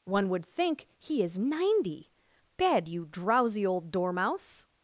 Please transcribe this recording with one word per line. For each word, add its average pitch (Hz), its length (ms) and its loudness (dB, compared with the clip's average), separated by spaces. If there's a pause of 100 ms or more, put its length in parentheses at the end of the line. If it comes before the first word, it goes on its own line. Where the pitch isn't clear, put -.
one 196 240 2
would 180 160 0
think 330 420 -2 (100)
he 294 260 -2
is 170 140 -2
ninety! 302 720 0 (460)
Bed, 269 320 2
you 170 220 -6
drowsy 208 560 2
old 175 260 -2
dormouse! 180 760 -2 (180)